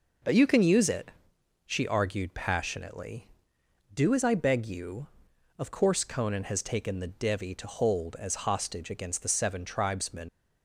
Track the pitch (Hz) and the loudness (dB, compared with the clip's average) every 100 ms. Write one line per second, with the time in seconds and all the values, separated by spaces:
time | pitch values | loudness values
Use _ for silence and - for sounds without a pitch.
0 | _ _ - 175 277 254 170 208 170 90 | _ _ 2 6 8 8 8 6 4 0
1 | - - _ _ _ _ _ - 127 107 | -8 -20 _ _ _ _ _ -4 0 2
2 | 98 101 90 - - 90 - - 90 - | 2 -2 -6 -4 -2 -2 -2 -8 -10 -12
3 | 107 113 - _ _ _ _ _ _ 101 | -12 -14 -16 _ _ _ _ _ _ 2
4 | 156 262 247 220 135 127 113 87 87 101 | 2 4 2 2 2 2 -2 -8 -8 -8
5 | 147 - _ _ _ - 143 - 196 180 | -12 -18 _ _ _ -10 -10 2 2 2
6 | - - 110 101 95 101 - 110 104 92 | -2 -2 -2 -2 -2 -4 -2 -4 -2 -4
7 | 90 - 113 104 92 90 - - 117 92 | -6 -4 -2 -2 -4 -10 -12 0 2 2
8 | 82 - 98 - - 98 - 90 80 98 | -2 -8 -6 -4 0 -2 -2 -8 -8 -8
9 | 90 - - - 104 92 87 - 98 98 | -6 -4 -2 0 0 -2 -6 -2 -2 -2
10 | - 85 85 _ _ _ | -6 -8 -14 _ _ _